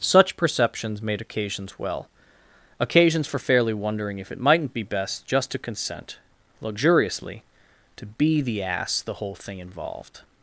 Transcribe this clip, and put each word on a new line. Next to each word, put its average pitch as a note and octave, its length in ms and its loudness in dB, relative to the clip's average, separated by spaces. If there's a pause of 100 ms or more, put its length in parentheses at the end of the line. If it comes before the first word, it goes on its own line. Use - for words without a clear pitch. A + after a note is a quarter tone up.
Such F#3+ 320 6
perceptions A2+ 680 0
made G#2+ 180 -2
occasions G#2 560 -6
well, F2+ 320 -6 (720)
occasions D#3+ 480 4
for - 100 -6
fairly B2 360 4
wondering G#2+ 440 -4
if F#2+ 140 -10
it - 80 -10
mightn't D3 340 2
be A#2 80 -4
best - 460 -4
just C3 240 0
to - 80 -6
consent, - 560 -10 (460)
luxuriously, A2 800 2 (540)
to G#2+ 100 -12
BE D3+ 340 2
the A2 220 -2
ass F2+ 380 -4
the G#2 140 -6
whole G2 200 -6
thing F#2+ 240 -12
involved. E2 600 -12 (220)